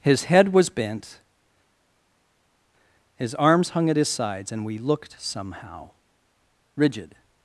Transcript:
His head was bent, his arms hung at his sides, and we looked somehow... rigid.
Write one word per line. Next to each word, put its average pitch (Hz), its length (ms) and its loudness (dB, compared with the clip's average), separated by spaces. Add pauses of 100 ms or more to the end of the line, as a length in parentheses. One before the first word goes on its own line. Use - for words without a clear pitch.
His 139 240 2
head 190 260 6
was 185 180 4
bent, 110 520 -8 (2000)
his 117 180 -6
arms 165 360 4
hung 165 180 0
at 151 80 2
his 151 120 2
sides, 101 420 -6
and 110 140 -6
we 110 140 -8
looked 139 420 -4
somehow... 87 720 -12 (840)
rigid. 113 420 -2 (280)